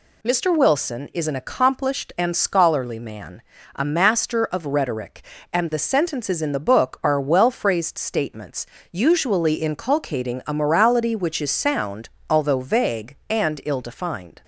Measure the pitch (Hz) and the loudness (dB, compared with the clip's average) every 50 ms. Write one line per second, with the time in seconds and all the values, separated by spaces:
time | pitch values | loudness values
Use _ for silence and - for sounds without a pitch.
0 | _ _ _ _ _ 226 269 - - 370 349 311 277 196 151 139 - - 120 123 | _ _ _ _ _ 0 0 2 2 2 4 6 6 6 4 2 0 -4 -6 -6
1 | 143 - - 175 151 151 139 131 - - - - 254 262 269 - 269 262 269 - | -8 -6 -4 -4 -2 -2 -2 -4 -6 -8 -2 2 2 2 2 0 -2 -4 -4 -4
2 | - - - - 175 175 170 - - - - 190 180 165 160 139 123 120 117 113 | -8 -8 -4 -4 -2 -2 0 -2 -2 0 4 4 4 6 4 2 -2 -4 -6 -8
3 | 120 110 107 104 95 80 92 113 _ _ _ - - - _ - 139 147 151 170 | -8 -8 -10 -10 -12 -12 -14 -18 _ _ _ -20 -20 -18 _ -4 -2 -2 2 4
4 | 185 208 233 226 - - - 226 226 - - 180 165 143 139 147 135 123 113 110 | 4 4 4 2 -4 -2 -2 -2 -2 -2 -4 -6 -4 -2 0 0 0 0 -4 -6
5 | 101 - _ - - - - - - _ - 175 175 160 156 151 - - - 269 | -6 -10 _ -20 -20 -20 -20 -20 -14 _ -2 -2 0 0 -2 -2 0 2 2 2
6 | 339 339 - 254 - - 180 156 156 147 143 139 151 214 262 202 131 - - - | 2 0 -2 -6 -4 -4 -2 -2 -2 -2 -2 -2 2 4 4 4 4 0 -4 -2
7 | - 147 143 143 135 135 165 180 220 254 240 - - 202 185 170 160 - - - | 0 2 2 2 2 2 4 4 4 4 2 0 0 0 0 2 -2 -4 -6 -8
8 | - - - 165 143 - - 110 101 85 - - - _ - - - _ - 175 | -10 -2 -2 -2 -2 -2 -6 -12 -14 -10 -10 -10 -10 _ -14 -20 -20 _ -4 0
9 | 226 311 349 330 - 262 208 175 165 160 156 - 156 151 151 - - 240 277 320 | 2 4 4 2 2 0 0 2 2 2 0 0 -2 -4 -4 -4 0 0 0 0
10 | 311 - 156 127 123 123 120 127 - - 147 151 151 147 160 180 214 233 247 240 | 0 -4 -4 -4 -2 -2 -4 -4 -4 -4 -2 0 2 2 4 4 4 4 4 2
11 | 233 233 226 202 185 165 - - 147 139 - - - 285 294 196 110 101 101 107 | 0 0 -2 -2 -2 -2 -2 -2 -4 -2 -2 -2 -2 -2 -2 -2 -4 -6 -6 -10
12 | 113 - _ _ - - 156 156 143 147 139 131 127 135 202 240 254 156 117 113 | -12 -16 _ _ -4 0 0 2 2 2 0 0 0 0 0 0 0 0 -2 -4
13 | 107 120 - _ _ _ 220 226 190 156 156 147 - 147 143 127 123 120 - - | -8 -12 -18 _ _ _ -2 0 0 -2 -2 -4 -4 -4 -4 -4 -4 -10 -10 -6
14 | 180 175 139 98 90 82 - - _ | -6 -6 -6 -6 -10 -14 -20 -20 _